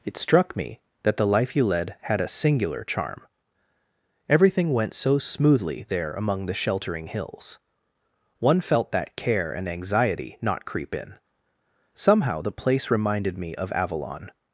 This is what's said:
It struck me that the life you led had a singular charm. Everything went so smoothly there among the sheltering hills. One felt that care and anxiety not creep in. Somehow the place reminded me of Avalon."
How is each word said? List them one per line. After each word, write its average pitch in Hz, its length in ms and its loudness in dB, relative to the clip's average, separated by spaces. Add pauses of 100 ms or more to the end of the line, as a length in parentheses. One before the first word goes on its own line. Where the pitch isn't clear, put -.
It - 140 -8
struck - 380 2
me 76 240 -6 (240)
that 107 140 2
the 107 100 2
life 104 280 2
you 135 100 4
led 87 360 -2
had 104 200 -2
a 90 60 -2
singular 98 560 0
charm. - 380 -6 (1080)
Everything 170 440 4
went 110 200 0
so 139 240 2
smoothly 127 720 2
there 82 240 -2
among 98 320 -2
the 90 80 -4
sheltering 90 540 -4
hills. - 520 -10 (800)
One 160 220 4
felt - 300 0
that 90 240 -4
care 95 360 -2
and 90 160 -6
anxiety 90 760 -2
not 107 240 -2
creep - 300 -6
in. - 200 -10 (760)
Somehow 139 480 2
the 101 120 -4
place - 380 -2
reminded 104 460 0
me 87 200 -8
of 95 160 -4
Avalon." 80 580 -4 (240)